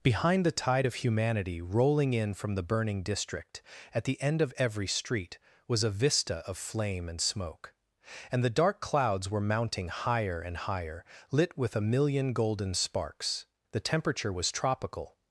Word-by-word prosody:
Behind 165 - +4
the 165 - +4
tide 130 -1 +2
of 120 - -1
humanity 110 -7 0
rolling 130 +9 +3
in 110 -3 0
from 100 +1 -4
the 95 - -1
burning 105 +1 -1
district, 100 +2 -5 0.3
at - - -1
the 130 - -1
end 150 +4 +1
of 150 -5 +2
every 105 -7 0
street, 105 -3 -2 0.3
was 120 -3 +2
a 115 - +3
vista 105 - +2
of 95 - -7
flame 95 -2 -4
and 85 0 -10
smoke. - - -2 0.6
And 125 -1 +2
the 125 - +4
dark 180 - +3
clouds 100 -9 +1
were 105 -1 0
mounting 105 -3 0
higher 100 -2 -1
and 85 +1 -8
higher, 85 -2 -5 0.3
lit 160 +4 +2
with 120 -3 -1
a 110 - +1
million 135 +4 +2
golden 105 -5 -1
sparks. - - -1 0.3
The - - -1
temperature 155 -9 0
was 90 -2 +1
tropical. 130 -1 -3
110 Hz, 170 wpm, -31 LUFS, 95-130 Hz, 0.6 s, Behind